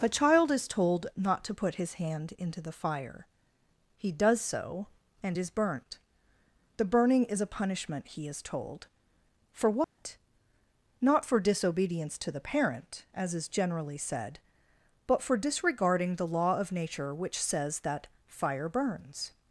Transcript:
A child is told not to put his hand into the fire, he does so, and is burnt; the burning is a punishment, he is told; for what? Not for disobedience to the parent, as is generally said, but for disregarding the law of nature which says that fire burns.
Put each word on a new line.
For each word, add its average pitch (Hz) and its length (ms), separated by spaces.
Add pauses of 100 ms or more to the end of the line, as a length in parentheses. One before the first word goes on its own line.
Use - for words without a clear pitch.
A 226 60
child 311 400
is 277 180
told 175 380 (100)
not 190 280
to - 100
put 190 220
his 175 180
hand 160 460
into 175 200
the 160 120
fire, 147 560 (680)
he 196 160
does 208 300
so, 165 460 (340)
and 180 160
is 180 140
burnt; 196 500 (760)
the 214 80
burning 240 400
is 202 160
a 202 120
punishment, 185 540
he 151 180
is 143 160
told; 120 460 (640)
for - 180
what? - 460 (840)
Not 285 240
for 240 120
disobedience 175 840
to 165 120
the 139 80
parent, - 640 (120)
as 180 180
is 165 140
generally 165 500
said, 127 400 (720)
but - 160
for 262 120
disregarding 190 840
the 180 100
law 170 320
of 196 120
nature 160 440
which 175 260
says 147 380
that 147 260 (220)
fire 147 420
burns. 175 600 (200)